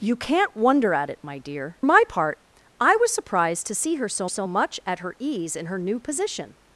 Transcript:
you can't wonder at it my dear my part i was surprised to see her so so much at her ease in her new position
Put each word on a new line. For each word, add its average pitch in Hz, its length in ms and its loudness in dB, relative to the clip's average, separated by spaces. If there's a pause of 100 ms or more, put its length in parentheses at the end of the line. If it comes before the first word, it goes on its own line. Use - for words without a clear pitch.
you 226 120 2
can't 320 420 0
wonder 233 380 4
at 143 160 -2
it - 100 -12
my 143 160 -12
dear 143 460 -10
my 359 240 6
part 156 320 0 (400)
i 302 160 4
was 453 180 2
surprised 170 540 0
to 208 80 -6
see 320 220 -2
her 247 100 -4
so 185 220 -4
so 190 200 -4
much 190 420 -2
at 185 140 -4
her 180 180 -10
ease 202 380 -4
in 160 80 -8
her 180 120 -6
new 190 220 -2
position 294 560 -6 (200)